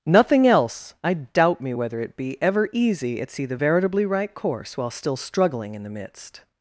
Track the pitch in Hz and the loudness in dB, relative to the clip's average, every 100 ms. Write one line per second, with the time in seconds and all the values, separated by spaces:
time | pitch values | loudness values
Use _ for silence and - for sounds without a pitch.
0 | - 185 247 277 254 190 117 - - _ | 6 4 6 6 6 4 2 -6 -18 _
1 | 170 175 127 - 165 175 135 120 117 113 | -4 -4 -2 2 2 2 -4 -4 -4 -4
2 | 113 - 131 131 180 202 214 233 240 185 | -8 -8 -8 -2 0 0 -2 0 0 0
3 | 123 120 131 - 131 123 147 170 190 196 | -4 -6 -8 -8 -6 -2 2 2 2 0
4 | 202 190 202 - 190 117 104 - 120 - | 0 -2 -4 -4 -4 -4 -8 -6 -6 -4
5 | 151 131 - - 185 127 104 107 104 104 | -6 -6 -4 0 0 0 -8 -10 -10 -10
6 | 98 - - - _ _ | -12 -16 -20 -20 _ _